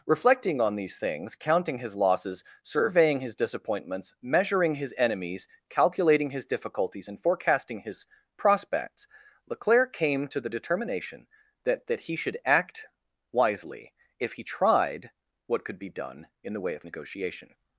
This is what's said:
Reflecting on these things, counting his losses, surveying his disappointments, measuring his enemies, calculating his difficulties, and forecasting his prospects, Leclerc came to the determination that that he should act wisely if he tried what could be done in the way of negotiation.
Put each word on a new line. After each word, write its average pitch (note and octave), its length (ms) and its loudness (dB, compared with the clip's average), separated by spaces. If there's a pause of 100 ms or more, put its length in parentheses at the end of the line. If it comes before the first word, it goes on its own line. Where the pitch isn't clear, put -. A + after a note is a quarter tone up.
Reflecting F#3+ 520 4
on G#2 160 2
these G2 220 -6
things, F2 380 -4
counting D#3+ 420 0
his A#2 180 -10
losses, F#2+ 480 2 (200)
surveying D#3 560 2
his B2+ 160 -8
disappointments, G2 840 -4
measuring E3+ 540 2
his C#3 220 -8
enemies, F#2+ 500 0 (220)
calculating D3+ 600 4
his C3+ 140 -6
difficulties, G2+ 640 -4
and G2+ 140 -10
forecasting D3+ 600 0
his - 240 -8 (320)
prospects, - 720 0 (420)
Leclerc A#3+ 420 2
came C#3+ 360 0
to C#3 120 -6
the A#2 100 -6
determination A2+ 760 -6 (360)
that - 240 0
that A2+ 140 -2
he E3 140 -6
should B2+ 300 -4
act D#3+ 420 2 (460)
wisely F2 600 0 (260)
if A#2+ 140 -4
he A2+ 100 -14
tried G#2+ 680 0 (360)
what A2+ 180 -2
could G2 140 -8
be G2 100 -10
done D2 380 -10 (160)
in G#2 100 -10
the G#2 80 -6
way F2+ 140 -4
of D2 100 -14
negotiation. E2+ 720 -10 (240)